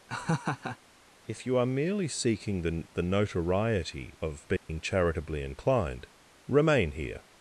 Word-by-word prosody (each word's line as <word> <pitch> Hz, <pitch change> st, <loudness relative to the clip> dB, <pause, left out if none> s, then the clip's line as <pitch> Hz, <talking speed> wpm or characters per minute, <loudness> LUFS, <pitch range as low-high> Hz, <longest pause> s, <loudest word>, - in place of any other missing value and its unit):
If 110 Hz, +2 st, -9 dB
you 125 Hz, 0 st, +3 dB
are 120 Hz, -1 st, +4 dB
merely 165 Hz, +9 st, +1 dB
seeking 110 Hz, -7 st, 0 dB
the 80 Hz, -2 st, -2 dB
the -, -, -1 dB
notoriety 95 Hz, -, 0 dB
of 75 Hz, -3 st, -7 dB
being 80 Hz, 0 st, -3 dB
charitably 85 Hz, -5 st, 0 dB
inclined, 65 Hz, -2 st, 0 dB, 0.4 s
remain 145 Hz, -, +6 dB
here." -, -, -7 dB
95 Hz, 115 wpm, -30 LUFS, 80-120 Hz, 0.4 s, remain